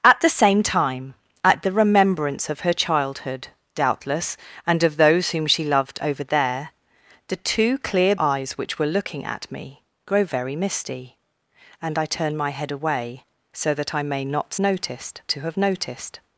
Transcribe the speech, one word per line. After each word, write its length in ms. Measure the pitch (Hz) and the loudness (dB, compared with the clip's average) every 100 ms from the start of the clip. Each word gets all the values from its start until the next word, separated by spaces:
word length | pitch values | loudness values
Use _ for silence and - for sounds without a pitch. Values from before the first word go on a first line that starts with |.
At 180 | 240 240 | 8 6
the 80 | 330 | 4
same 340 | - 208 202 | 6 4 6
time, 500 | 208 185 143 131 131 - _ _ | 2 0 0 -2 -10 -16 _ _
at 180 | 180 175 | 2 4
the 100 | 196 | 2
remembrance 800 | 196 214 202 196 175 147 143 - | 2 4 6 4 2 -2 -4 -6
of 120 | 147 | -2
her 120 | 175 | -2
childhood, 760 | 175 - 156 139 139 139 131 - _ _ | 0 0 0 0 -6 -8 -8 -12 _ _
doubtless, 600 | - 139 - 139 151 - - - - | 0 0 0 -4 -4 -4 -10 -14 -8
and 160 | - 170 | 0 2
of 160 | 165 147 | 2 6
those 320 | 156 170 175 | 6 6 0
whom 160 | 165 | -2
she 180 | 151 - | 0 0
loved 360 | 151 139 131 - | 2 0 0 -6
over 220 | 151 139 | -4 -4
there, 480 | 135 151 131 127 156 _ _ _ _ - - | -2 0 0 -2 -8 _ _ _ _ -20 -10
the 80 | |
two 420 | 190 - - 220 269 | -6 -4 0 0 0
clear 380 | - 185 185 202 | -2 2 2 2
eyes 400 | 151 139 135 - | 0 0 -4 -8
which 220 | - - | -8 -4
were 80 | 151 | -2
looking 360 | 185 - 143 | -2 -4 -10
at 280 | - 117 - | -8 -10 -10
me 320 | 139 131 135 _ _ - | -12 -12 -16 _ _ -2
grow 160 | 202 | 0
very 320 | 190 127 131 | 0 -2 -4
misty, 640 | 147 190 - - 127 127 _ _ _ _ _ - - | -4 -4 -4 -8 -10 -12 _ _ _ _ _ -20 -10
and 160 | 160 156 | -4 -2
I 80 | 156 | -2
turn 280 | - 156 | -2 -2
my 140 | 151 143 | -2 -4
head 220 | 135 147 | -4 -8
away 540 | 139 156 139 120 127 _ _ _ | -4 -2 -2 -4 -12 _ _ _
so 220 | - 156 | -4 -2
that 180 | 147 143 | -2 -2
I 80 | 151 | -2
may 240 | 147 139 | -2 -4
not 300 | 135 143 - - | -2 -4 -4 0
noticed 640 | 196 185 - 123 - - - | 0 0 -4 -10 -12 -16 -6
to 120 | 143 | -4
have 160 | 160 175 | -4 0
noticed. 640 | 196 185 - 123 - - _ | 0 0 -6 -10 -14 -16 _